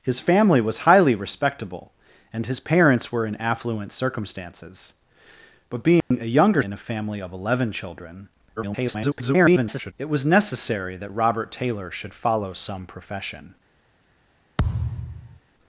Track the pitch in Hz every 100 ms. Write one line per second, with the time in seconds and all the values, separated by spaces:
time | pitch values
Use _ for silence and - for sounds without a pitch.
0 | - 123 - 185 214 143 107 104 156 196
1 | 160 104 98 - 139 - 95 87 - _
2 | _ _ _ 113 110 127 - 165 160 120
3 | - 120 110 104 113 117 123 110 101 -
4 | 131 120 101 - 87 - 85 92 - _
5 | _ _ - - - _ _ 120 160 170
6 | - 123 113 127 202 170 101 101 - 110
7 | 107 104 90 92 101 123 120 95 92 78
8 | 82 90 101 _ _ - 104 104 123 107
9 | 127 - 120 156 175 175 113 - - -
10 | 147 147 139 185 202 123 - 107 92 92
11 | 101 101 113 113 104 - 127 107 90 -
12 | 101 - 120 110 98 90 - 95 90 92
13 | - 98 - 76 90 _ _ _ _ _
14 | _ _ _ _ _ - - - - -
15 | - - - - _ _